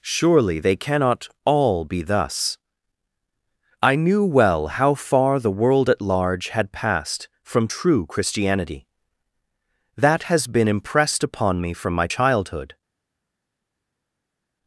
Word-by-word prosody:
Surely 145 - +2
they 95 +4 +1
cannot 135 +2 -1 0.2
all 130 - +2
be 90 +3 -5
thus? 100 +2 -2 1.2
"I 130 +1 +5
knew 185 +7 +2
well 95 - +3
how 140 +2 +3
far 135 +1 +1
the 110 -6 -2
world 130 +4 +2
at - - +2
large 95 -2 -2
had 110 -4 -3
passed - - -4
from 115 -2 -1
true 110 - 0
Christianity; 95 -8 -3 1.1
that 160 +4 +2
has 155 -7 +2
been 115 -2 +1
impressed 150 +11 +1
upon 100 -11 -2
me 85 -1 -5
from 90 - -6
my 85 0 -1
childhood. 125 0 -1
115 Hz, 120 wpm, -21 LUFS, 95-140 Hz, 1.2 s, I